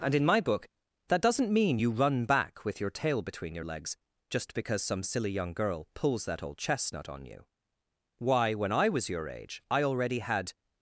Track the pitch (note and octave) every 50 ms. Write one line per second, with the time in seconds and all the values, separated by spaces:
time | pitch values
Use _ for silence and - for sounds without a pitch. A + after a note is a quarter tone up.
0 | C3 C#3 C3+ D3 C#3+ D#3 G3 A3+ F3 B2+ G#2+ F#2+ - - _ _ _ _ _ _
1 | _ _ - F3 - A#3 A#3 - B3+ G#3 G#3+ A3 A3 F#3 C3 A2 A#2 A#2+ A2+ A2
2 | C3+ D3 C#3 B2 A#2 A2 C#3 C3+ E2+ - _ - - G#2 G2 - G2+ G2+ - -
3 | - D#3 C#3+ A2+ E2+ - - - F#2 E2 D#2+ E2+ E2 E2 D#2+ D#2 D2+ - - _
4 | _ _ _ _ _ _ - B2 - - - B2 - - A2+ G2 - - G#2+ F#2+
5 | F#2 - - B2+ A2 G2+ F#2+ F#2+ F2+ F2 E2+ - A2 G#2 F2+ D#2 D#2 _ _ -
6 | - D3 B2+ G#2+ - - E2 - - C#2+ D2 - - - D3 B2+ - - - D2+
7 | - - C#2 C#2 C2+ B1 G#1 G1+ G1+ _ _ _ _ _ _ _ _ _ _ _
8 | _ _ _ _ A#2+ B2 C3+ B2 A#2 A2 A2 G#2 G#2 G2 G#2+ C3+ F#3+ A3 F#3 B2+
9 | - - F2+ E2 D#2 C#2+ B1 A#1 G#1+ - - - _ _ - C#3 D3 C#3 C3+ B2
10 | B2 B2 B2+ A#2+ G2+ A#2+ A2+ G2 F#2 F#2 - _ _ _ _ _